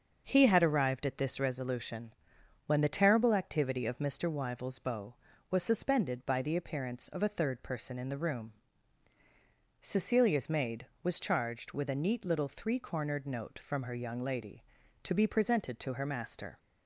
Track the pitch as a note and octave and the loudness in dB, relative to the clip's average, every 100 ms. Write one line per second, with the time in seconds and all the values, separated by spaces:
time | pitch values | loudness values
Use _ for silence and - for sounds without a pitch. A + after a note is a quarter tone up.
0 | _ _ - C#4 C4 F#3 E3 D3 C3+ C3 | _ _ 2 6 8 8 6 4 2 0
1 | C#3 - C3+ - C3+ B2+ B2+ B2 - A2+ | -4 -2 -4 0 0 0 -4 -4 -4 -8
2 | A2+ _ _ - - _ - D3 D3 - | -10 _ _ -20 -20 _ 0 2 4 6
3 | G3 A3 A#3 G#3 - D#3 C3 C3 A#2 B2+ | 6 6 4 2 0 -2 0 0 -2 -2
4 | C#3+ - F3 D3 B2+ B2 B2+ - C3 A2 | -4 -2 -2 -2 -4 -4 -6 -4 -4 -4
5 | G#2 - _ - _ F#3 - A3+ - C4+ | -8 -16 _ -20 _ 0 2 2 2 2
6 | D3 B2 - C3 C3 E3+ - D3 B2+ B2 | 2 -2 -2 -2 0 -2 -2 -6 -4 -6
7 | - F3 G3+ - D3 B2+ - B2+ - B2 | -6 -2 -2 0 -2 -2 -6 -4 -2 -2
8 | C3 C#3 E3 B2 A2 - _ _ _ _ | -4 -2 -2 -4 -8 -16 _ _ _ _
9 | _ _ _ _ _ _ _ _ - G3 | _ _ _ _ _ _ _ _ -4 -2
10 | - A#3+ A#3+ D3 - D#3+ A#2+ A#2 - _ | 2 4 4 2 0 -2 -2 -4 -12 _
11 | F3 - - D#3+ A#2 A#2 - C3+ C#3 C3+ | -2 -2 0 0 0 -6 -8 -4 -2 0
12 | E3+ A#3 F#3 D#3 C#3 - A3 B3 - D#3+ | 0 -2 0 0 0 -4 -4 -4 -4 -4
13 | D3 D3 C#3 B2 G#2+ - - C#3 B2 B2 | -2 -4 -4 -6 -6 -12 -6 -6 -4 -6
14 | A#2+ A#2+ C3 C3 G#2 - _ _ _ _ | -4 -4 -2 -4 -6 -16 _ _ _ _
15 | - F3+ G#3+ - G#3 A#3 - A#2 - B2 | -2 2 2 2 2 0 0 -6 -6 -4
16 | C#3 C3 A2 - F2+ - _ _ | -4 -4 -6 -8 -10 -12 _ _